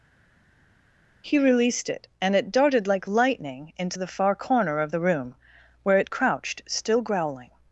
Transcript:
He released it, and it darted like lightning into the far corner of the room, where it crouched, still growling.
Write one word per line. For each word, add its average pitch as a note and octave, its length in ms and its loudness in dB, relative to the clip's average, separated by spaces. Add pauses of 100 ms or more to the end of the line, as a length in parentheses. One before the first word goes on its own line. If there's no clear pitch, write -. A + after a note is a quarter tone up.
(1300)
He D4 120 2
released B3 500 2
it, - 180 -8 (140)
and F#3+ 140 0
it F#3+ 160 2
darted B3+ 360 2
like G3 200 -2
lightning D#3+ 720 -2
into F3+ 200 -6
the F#3 120 -8
far G3 260 0
corner F3+ 460 0
of D3+ 100 -2
the E3 120 -4
room, D3+ 340 0 (480)
where G3 160 4
it - 140 0
crouched, - 580 -2
still A3+ 340 0
growling. D#3+ 480 -4 (220)